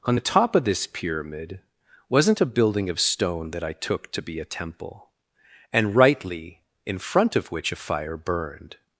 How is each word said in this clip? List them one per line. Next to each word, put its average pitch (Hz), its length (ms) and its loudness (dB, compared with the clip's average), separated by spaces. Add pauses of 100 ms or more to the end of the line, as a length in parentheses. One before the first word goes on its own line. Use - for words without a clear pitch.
On 120 120 2
the 117 80 2
top 220 380 2
of 139 100 4
this 98 220 0
pyramid 80 720 -6 (500)
wasn't 165 320 4
a 165 40 6
building 107 440 2
of 82 100 -4
stone 82 520 -2
that 85 120 -6
I 80 80 -4
took - 400 -6
to - 100 -6
be 80 180 -8
a 78 60 -6
temple, - 640 -12 (640)
and 107 240 2
rightly, 90 680 4 (240)
in 95 120 -4
front - 380 0
of 98 160 0
which 82 200 -4
a - 60 -8
fire 78 400 -6
burned. 82 580 -6 (240)